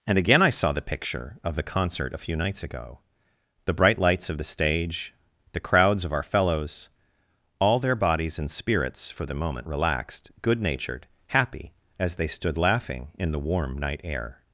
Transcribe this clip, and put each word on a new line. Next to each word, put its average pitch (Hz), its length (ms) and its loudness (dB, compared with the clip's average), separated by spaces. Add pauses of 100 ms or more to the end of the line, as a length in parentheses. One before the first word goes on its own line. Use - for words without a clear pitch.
And 98 100 6
again 104 240 6
I 190 80 6
saw 85 220 2
the 71 100 -2
picture - 600 -8
of 78 120 -2
the 76 80 -2
concert 87 500 -2
a - 60 -8
few - 160 -4
nights 90 280 -2
ago, 60 360 -10 (640)
the 90 80 0
bright 98 260 6
lights 90 300 4
of 80 80 -4
the 73 60 -4
stage, 82 720 -2 (400)
the 76 60 -4
crowds 95 440 4
of 78 100 -2
our 73 100 -2
fellows, 82 640 0 (720)
all 107 200 4
their 127 160 0
bodies 82 440 0
and 73 100 -2
spirits - 600 -2
for 78 160 -6
the 67 80 -6
moment 71 320 -4
relaxed, 73 680 -4 (100)
good 117 200 2
natured, 65 460 -4 (200)
happy, - 460 -2 (260)
as 90 160 0
they 80 120 -2
stood 80 300 -2
laughing 82 500 0 (100)
in 85 140 0
the 73 80 -2
warm 71 380 -2
night 71 260 -4
air. 62 360 -8 (140)